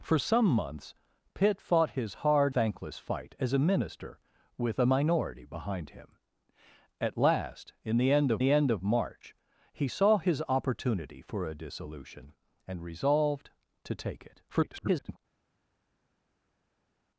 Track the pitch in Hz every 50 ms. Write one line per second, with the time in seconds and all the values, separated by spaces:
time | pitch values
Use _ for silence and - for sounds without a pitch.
0 | - - 160 143 - - 220 240 233 185 131 107 82 69 76 78 - - - _
1 | _ _ _ _ _ _ _ - 190 208 196 - - - 175 165 165 127 - 135
2 | 117 104 - - - 151 151 147 143 139 131 127 113 110 95 - - 78 - -
3 | - - 104 71 71 - - - 135 120 131 135 143 175 196 156 104 80 - _
4 | - 123 - _ _ _ _ _ _ _ _ - 120 117 104 - 123 127 131 139
5 | 147 156 175 156 101 71 64 - - 71 - 85 - 101 98 92 80 - - -
6 | - _ _ _ _ _ _ _ _ _ _ _ _ - - _ _ _ _ _
7 | 117 113 - - 123 156 165 120 80 65 60 - - - _ _ _ 110 113 120
8 | 123 131 139 147 147 131 113 92 127 135 143 151 151 131 113 90 92 101 117 120
9 | 92 62 - _ - - - _ _ _ _ _ _ _ _ - 147 127 - -
10 | 196 208 220 196 - 185 156 127 151 - 131 131 - 135 120 - - 127 113 90
11 | 78 71 69 67 - - - 101 90 80 80 73 71 73 - - 85 76 76 73
12 | 67 - - 73 71 71 - _ _ _ _ _ _ - 95 87 85 85 85 85
13 | - 139 147 151 151 147 147 139 _ - _ _ _ _ _ _ _ - 113 -
14 | - 104 - - - - - - _ _ - - 156 - - - - 180 185 143
15 | - - - _ _ _ _ _ _ _ _ _ _ _ _ _ _ _ _ _
16 | _ _ _ _ _ _ _ _ _ _ _ _ _ _ _ _ _ _ _ _
17 | _ _ _